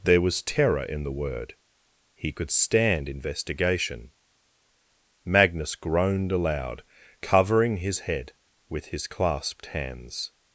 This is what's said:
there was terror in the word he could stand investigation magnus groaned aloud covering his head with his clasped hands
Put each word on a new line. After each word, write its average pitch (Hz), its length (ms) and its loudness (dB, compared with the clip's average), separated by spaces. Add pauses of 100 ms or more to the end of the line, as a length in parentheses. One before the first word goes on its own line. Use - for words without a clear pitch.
there 87 180 6
was 90 200 2
terror 92 420 0
in 73 200 -6
the 71 80 -4
word 67 440 -6 (600)
he 78 160 -6
could 80 200 -4
stand 98 580 4
investigation 71 1040 -4 (1120)
magnus 87 500 4
groaned 92 560 0
aloud 76 520 -2 (380)
covering 110 560 4
his 92 240 -4
head 69 320 -6 (360)
with 76 180 -6
his - 200 -8
clasped - 640 -2
hands 64 640 -8 (220)